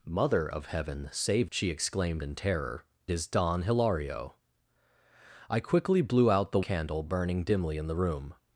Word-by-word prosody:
"Mother - - +1
of - - -7
Heaven, 70 -3 -6
save!" - - +1
she - - 0
exclaimed 85 -5 -1
in 70 -1 -7
terror. - - -3 0.3
"Is 85 -2 -1
Don 90 0 +1
Hilario." 110 -9 0 1.1
I 110 +1 +1
quickly 180 - +3
blew 125 -6 +5
out 95 0 +3
the 100 - +4
candle 80 -4 -2
burning 90 +2 -2
dimly 85 -6 0
in 75 +1 -5
the 80 - -3
room. 75 -6 -2
90 Hz, 155 wpm, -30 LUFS, 80-100 Hz, 1.1 s, blew